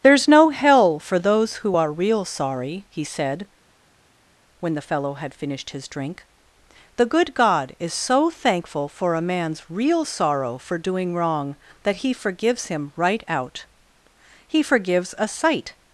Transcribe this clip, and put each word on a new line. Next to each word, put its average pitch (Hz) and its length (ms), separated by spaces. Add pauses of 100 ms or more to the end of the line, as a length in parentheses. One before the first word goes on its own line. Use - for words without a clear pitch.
"There's 269 240
no 302 220
hell 262 480
for 180 220
those 214 380
who 190 200
are 160 160
real 190 340
sorry," 135 640
he - 160
said, 143 440 (1120)
when 165 140
the 147 120
fellow 139 300
had 139 180
finished 143 380
his 135 180
drink. 147 380 (720)
"The 240 100
good 330 260
God 170 460
is 170 140
so 285 360
thankful 175 580
for 170 280
a 165 120
man's 170 440
real 294 340
sorrow 139 540
for - 180
doing 185 380
wrong 156 420 (280)
that 196 120
He 262 160
forgives 226 540
him 147 300
right 185 300
out. 131 380 (840)
He 311 140
forgives 180 560
a 208 100
sight - 460 (200)